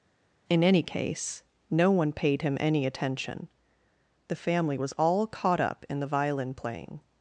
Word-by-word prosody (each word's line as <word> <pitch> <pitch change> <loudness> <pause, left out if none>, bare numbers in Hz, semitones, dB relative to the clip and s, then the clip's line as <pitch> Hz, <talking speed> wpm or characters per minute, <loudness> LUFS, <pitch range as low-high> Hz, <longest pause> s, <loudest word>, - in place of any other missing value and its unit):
In 170 -1 +4
any 180 -1 +7
case, - - -5 0.3
no 170 +4 +5
one 160 -6 +3
paid 145 -1 0
him 140 -3 0
any 155 -3 +2
attention. 135 +5 -5 0.8
The - - -3
family 170 -5 0
was 135 0 -4
all 180 +8 +2
caught 180 -6 0
up - - -2
in 140 0 -4
the 140 - -3
violin 140 -2 -1
playing. 120 +4 -9
150 Hz, 160 wpm, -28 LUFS, 140-170 Hz, 0.8 s, any